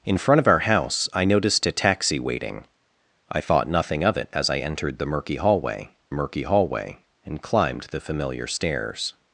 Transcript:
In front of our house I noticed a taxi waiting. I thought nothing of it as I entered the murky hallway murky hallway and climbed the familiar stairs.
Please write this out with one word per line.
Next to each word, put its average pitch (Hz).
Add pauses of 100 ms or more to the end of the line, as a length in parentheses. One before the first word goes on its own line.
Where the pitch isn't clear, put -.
In 95
front 143
of 139
our 87
house 98
I 92
noticed 101
a 85
taxi 92
waiting. 62 (680)
I 82
thought 69
nothing 80
of 95
it 65
as 71
I 69
entered 71
the 73
murky 76
hallway 64 (200)
murky 71
hallway 64 (260)
and 76
climbed 71
the 73
familiar 65
stairs. - (200)